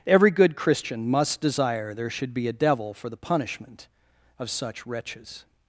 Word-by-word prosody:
Every 195 +3 +8
good 180 -3 +5
Christian 125 -6 -1
must 145 +3 +1
desire 120 -8 -1
there 115 +2 -6
should 130 +1 -6
be 120 -1 -3
a 115 - -3
devil 115 -6 +1
for 120 +4 -10
the 115 - -13
punishment 150 - -5 0.5
of - - -8
such - - -6
wretches." - - -10
130 Hz, 170 wpm, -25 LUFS, 115-150 Hz, 0.5 s, Every